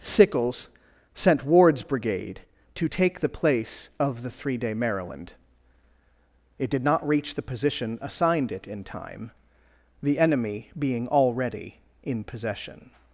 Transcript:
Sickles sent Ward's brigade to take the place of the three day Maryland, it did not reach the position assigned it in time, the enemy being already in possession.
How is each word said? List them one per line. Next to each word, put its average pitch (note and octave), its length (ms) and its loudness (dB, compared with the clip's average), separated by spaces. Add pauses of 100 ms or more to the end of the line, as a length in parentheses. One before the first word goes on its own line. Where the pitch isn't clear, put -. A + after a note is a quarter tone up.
Sickles - 680 4 (440)
sent D3+ 320 2
Ward's D#3+ 380 6
brigade G#2 580 -4 (340)
to E3 140 -2
take F#3 320 0
the C#3+ 100 0
place - 720 -2
of C3 220 -2
the B2 80 -8
three B2+ 280 -4
day A2+ 160 -2
Maryland, F#2 600 -4 (1200)
it B2+ 120 -4
did C3 140 -2
not D3 220 2
reach D3 300 0
the - 60 -4
position A#2+ 600 -2
assigned D#3+ 500 0
it F#2+ 140 -8
in G2+ 180 -10
time, F2+ 480 -12 (720)
the C#3+ 180 0
enemy A#2+ 580 0
being B2+ 300 -2
already B2 720 0 (240)
in A2+ 200 -4
possession. - 680 -8 (220)